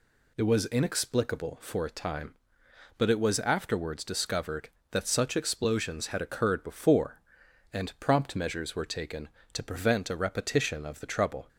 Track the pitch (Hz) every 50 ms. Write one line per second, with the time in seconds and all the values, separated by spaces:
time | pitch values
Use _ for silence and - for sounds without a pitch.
0 | _ _ _ _ _ _ _ - 113 107 113 110 98 - - 123 156 170 - -
1 | - - - - - - - - - - - - - - - 98 80 78 _ -
2 | - 90 78 73 76 78 - _ _ _ _ _ _ _ - - - - _ -
3 | 117 104 117 107 110 107 101 - - 120 151 185 - - 113 90 82 80 78 71
4 | - - 92 - - - 95 90 - - 78 76 - - _ _ _ _ - 98
5 | - - - - 127 131 - - - - - - - 110 113 110 - - 82 78
6 | - - - 95 85 - - - 117 104 92 87 - 82 - - - 165 151 98
7 | 76 - - _ _ _ - _ - _ _ _ _ _ - 98 92 90 - _
8 | - - 139 143 139 - - 95 85 82 - 82 80 73 - 87 80 - - 87
9 | 80 - - 78 76 - _ _ - _ _ - - - 92 87 90 113 117 107
10 | 92 - 92 82 92 90 - 101 - - - 147 - - - 78 76 76 76 -
11 | - - - - 101 87 - 67 - _ _